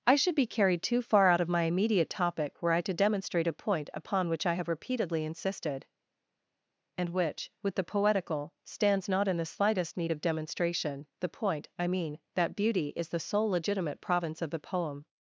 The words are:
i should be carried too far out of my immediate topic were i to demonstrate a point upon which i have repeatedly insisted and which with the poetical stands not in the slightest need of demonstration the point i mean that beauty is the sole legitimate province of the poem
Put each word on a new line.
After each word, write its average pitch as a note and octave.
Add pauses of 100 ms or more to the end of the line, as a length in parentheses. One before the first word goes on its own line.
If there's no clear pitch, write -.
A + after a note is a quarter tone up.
i C4
should D#4
be C4
carried F#3
too A#3+
far G3
out F3
of E3
my E3+
immediate F3+
topic E3+
were E3+
i E3+
to F#3
demonstrate F#3+
a D#3+
point E3
upon F3+
which E3
i E3+
have F3
repeatedly E3+
insisted D#3 (1120)
and F3
which E3+ (120)
with G3
the A3+
poetical G3 (100)
stands G3+
not G3+
in F3+
the E3
slightest G3
need E3
of D3+
demonstration D#3 (140)
the F#3
point E3 (100)
i F3
mean E3+ (140)
that E3+
beauty G3
is -
the E3+
sole G#3+
legitimate F3
province F3
of D#3
the D#3
poem D3+ (200)